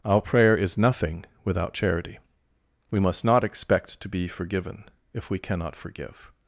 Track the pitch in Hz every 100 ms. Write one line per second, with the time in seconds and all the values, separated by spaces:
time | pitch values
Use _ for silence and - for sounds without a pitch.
0 | 104 101 - 120 110 110 92 - 117 123
1 | 80 82 - _ 101 90 82 - 101 85
2 | - - _ _ _ _ _ _ _ 104
3 | 95 - 113 120 110 - - 95 - -
4 | 98 95 87 - 85 98 87 104 - _
5 | _ 113 - 95 - 92 85 - - -
6 | 67 - - _